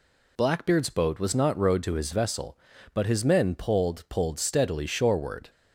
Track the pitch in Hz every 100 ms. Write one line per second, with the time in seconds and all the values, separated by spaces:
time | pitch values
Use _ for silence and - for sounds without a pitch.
0 | _ _ _ - 123 165 - 170 - -
1 | 80 80 95 127 143 95 98 92 87 82
2 | 76 95 113 - - - _ - - -
3 | 104 113 123 180 98 87 - 101 90 82
4 | - - 80 76 - 147 117 76 76 -
5 | 120 92 69 50 - _ _